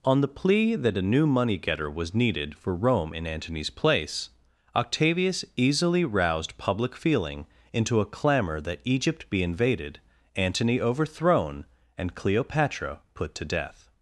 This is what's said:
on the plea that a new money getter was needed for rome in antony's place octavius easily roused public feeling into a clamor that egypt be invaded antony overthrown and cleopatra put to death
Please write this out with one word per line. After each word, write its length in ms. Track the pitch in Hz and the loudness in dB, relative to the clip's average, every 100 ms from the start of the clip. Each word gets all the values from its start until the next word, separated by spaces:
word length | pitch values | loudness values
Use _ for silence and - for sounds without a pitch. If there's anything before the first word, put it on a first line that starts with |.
on 180 | - 135 | 4 4
the 60 | 139 | 2
plea 480 | - 185 208 220 | 0 2 4 2
that 220 | 175 120 98 | 2 2 2
a 40 | |
new 260 | 92 127 160 | 2 4 4
money 300 | 127 120 98 | 4 2 0
getter 320 | - 78 76 | -2 -2 -4
was 260 | 76 85 | -4 -2
needed 400 | 107 120 78 73 | 2 2 0 -6
for 180 | - - | -6 -4
rome 400 | 87 120 117 80 | 0 2 2 0
in 140 | 82 82 | -6 -6
antony's 420 | 80 - 80 76 | -6 -6 -8 -8
place 640 | - 156 139 76 - - _ _ _ _ | -2 0 2 -2 -10 -12 _ _ _ _
octavius 720 | - 120 - 160 170 185 175 - - | -4 -2 0 0 2 -2 -4 -8 0
easily 480 | 127 143 175 175 165 | 2 2 2 2 2
roused 500 | 101 87 80 80 - | 2 2 0 -4 -4
public 400 | - 98 123 | -2 0 -2
feeling 540 | - 165 139 78 71 71 _ _ | -2 0 0 -2 -8 -14 _ _
into 260 | 117 113 113 | -2 2 2
a 60 | 101 | 0
clamor 560 | - 147 139 90 78 | 0 2 2 0 -4
that 200 | 78 85 | -6 -6
egypt 440 | 123 131 165 156 - | -2 0 0 -4 -4
be 120 | 98 | -2
invaded 580 | 87 85 123 101 76 - _ _ _ - | 0 0 0 0 -6 -14 _ _ _ -2
antony 440 | 92 95 117 120 | -2 0 0 2
overthrown 840 | 117 131 151 - 165 156 78 71 - _ _ - | 0 0 -4 0 2 2 0 -8 -14 _ _ -6
and 160 | 87 | -6
cleopatra 840 | - 101 104 135 151 147 - 71 71 _ - | -2 0 0 0 -2 -2 -2 -8 -10 _ -8
put 180 | 80 - | -8 -6
to 100 | 78 | -4
death 440 | 87 71 - _ _ | -4 -6 -14 _ _